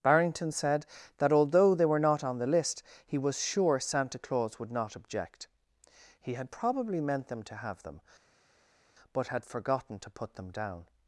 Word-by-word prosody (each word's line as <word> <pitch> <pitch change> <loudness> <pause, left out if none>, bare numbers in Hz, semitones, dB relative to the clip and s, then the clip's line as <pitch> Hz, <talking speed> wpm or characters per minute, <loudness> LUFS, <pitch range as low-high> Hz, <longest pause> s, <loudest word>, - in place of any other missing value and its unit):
Barrington 165 0 +5
said 150 -1 0 0.3
that 145 0 +3
although 175 +6 +7
they 170 -2 +5
were 155 -1 +3
not 150 -1 +3
on 125 -2 -3
the 120 - -2
list, 160 -1 +2 0.2
he 145 - -3
was 140 0 -1
sure 180 -9 +3
Santa 135 -2 -1
Claus 115 -3 -3
would 115 -1 -10
not 115 -3 -4
object - - -8 0.7
he 125 - -7
had 130 0 -9
probably 235 -7 -1
meant 140 -3 -2
them 120 -3 -7
to 105 - -14
have - - -9
them, - - -15 1.1
but 130 -1 -2
had 120 -2 -4
forgotten 120 -4 -3
to 105 - -15
put 115 +2 -11
them 95 -1 -13
down. 90 -4 -8
135 Hz, 180 wpm, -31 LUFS, 120-155 Hz, 1.1 s, although